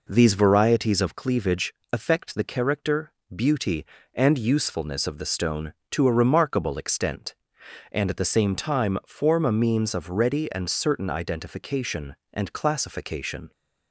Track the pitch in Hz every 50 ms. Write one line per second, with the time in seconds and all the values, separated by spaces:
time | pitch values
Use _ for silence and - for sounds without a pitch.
0 | _ - 98 117 120 113 101 95 104 98 98 101 107 113 117 110 - 113 101 92
1 | 98 82 - - - 131 127 120 95 95 90 90 - - _ _ _ _ - 113
2 | - - 165 170 - - - 107 104 - - 131 123 135 147 _ _ 156 151 151
3 | 156 - _ _ _ _ 95 87 117 143 151 135 - - 85 76 - _ - -
4 | _ _ _ - 131 143 156 135 107 113 139 151 - - - - 76 73 71 71
5 | - 90 76 76 78 - - - 92 80 78 76 78 78 - _ _ _ - -
6 | 139 127 117 120 120 123 143 170 160 139 - 98 80 78 69 73 - - - -
7 | - 82 69 - _ - - _ _ _ _ _ - - - - - - - -
8 | 101 90 87 - 92 - - 117 107 101 98 - - 156 147 131 117 101 95 -
9 | _ _ - - 143 151 165 165 160 127 107 110 117 117 113 110 110 104 - 90
10 | 82 90 90 101 117 123 135 151 156 - - 95 90 87 - - - 151 147 -
11 | 98 90 73 80 87 - 85 80 - - - 95 - - 139 135 120 - - 82
12 | 73 69 67 _ _ _ - - 101 - - - - 151 151 143 - - - -
13 | - - 80 71 67 - - 71 - - _ _ _ _ _ _ _ _